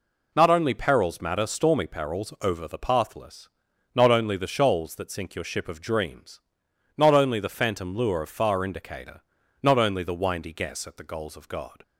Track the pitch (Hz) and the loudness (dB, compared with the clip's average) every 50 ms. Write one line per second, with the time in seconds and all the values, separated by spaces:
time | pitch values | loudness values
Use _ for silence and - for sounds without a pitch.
0 | _ _ _ _ _ _ _ 147 165 165 170 175 165 139 110 - - - 139 120 | _ _ _ _ _ _ _ 4 6 6 6 4 2 0 -2 0 0 2 4 4
1 | 95 85 - - - 82 87 98 110 107 - - - 156 160 120 82 - - 82 | 2 0 -2 -6 -6 -4 -2 -2 -2 -4 -2 0 2 2 2 2 0 -4 -6 -8
2 | 78 73 82 95 110 - - _ - 98 87 82 82 78 - - - - 127 123 | -6 -4 -4 -6 -6 -8 -10 _ -2 -2 -2 -2 -8 -12 -12 -8 -2 0 0 0
3 | 107 - - - 131 - - - - _ _ _ _ _ _ _ _ _ _ 120 | 0 -2 -8 -20 -20 -20 -20 -20 -20 _ _ _ _ _ _ _ _ _ _ 6
4 | 123 123 117 117 113 107 101 90 92 - - - 143 131 101 85 80 78 - - | 6 6 6 4 2 0 -4 -4 -4 -6 0 2 2 2 2 0 -4 -8 -12 -14
5 | 92 - - - 95 - - 90 85 - - 104 - - 85 80 - - 113 110 | -12 -10 -8 -10 -10 -10 -10 -10 -10 -6 -8 -8 -8 -8 -12 -10 -6 -2 -2 -2
6 | 98 76 62 58 _ - - _ _ _ _ _ _ _ _ _ _ _ _ - | -2 -4 -8 -18 _ -20 -20 _ _ _ _ _ _ _ _ _ _ _ _ 4
7 | 151 156 147 143 139 131 117 107 95 92 - - 127 113 104 - 95 90 92 107 | 4 6 6 6 4 4 0 -2 -4 -4 -4 -2 -2 -2 -2 -4 -8 -8 -4 -2
8 | 123 110 90 80 78 - - - 113 107 101 92 92 95 87 - - - 76 67 | -2 0 0 -2 -4 -8 -4 -2 0 0 0 0 -2 -4 -6 -10 -12 -12 -14 -14
9 | 64 - - - _ _ _ _ _ _ _ _ - 139 139 123 113 104 98 92 | -14 -16 -20 -20 _ _ _ _ _ _ _ _ 4 4 6 6 4 2 0 -2
10 | 87 85 87 85 95 92 90 85 80 82 82 - 95 80 - - - - - - | -4 -4 -4 -2 0 -2 -2 -2 -6 -10 -8 -8 -8 -8 -8 -10 -12 -12 -14 -18
11 | 87 - 87 80 78 78 - 78 76 _ - 80 65 - - _ - _ _ | -14 -12 -10 -10 -10 -12 -14 -18 -14 _ -10 -10 -10 -12 -16 _ -20 _ _